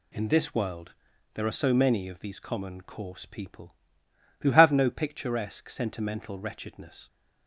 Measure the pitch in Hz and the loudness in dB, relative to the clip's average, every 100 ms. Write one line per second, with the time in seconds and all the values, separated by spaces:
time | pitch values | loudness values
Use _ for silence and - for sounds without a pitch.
0 | _ 107 107 156 - 117 98 85 82 - | _ -4 2 2 2 -2 -2 -4 -12 -20
1 | _ _ _ - 107 - 139 123 135 110 | _ _ _ -2 -2 0 2 6 4 2
2 | 92 90 104 98 - 110 95 92 - - | -2 -8 -10 -10 -6 -6 -4 -10 -12 -10
3 | 95 92 - - 95 - 87 _ _ _ | -10 -10 -14 -12 -12 -12 -20 _ _ _
4 | _ _ _ _ 143 131 160 139 131 - | _ _ _ _ 4 8 8 8 2 0
5 | 151 - 127 120 104 - - - 117 - | -8 -6 -4 -4 -4 -10 -14 -6 -4 -4
6 | 107 107 - 95 104 - 98 - 85 - | -6 -6 -8 -8 -8 -8 -14 -12 -16 -16
7 | - _ _ _ | -20 _ _ _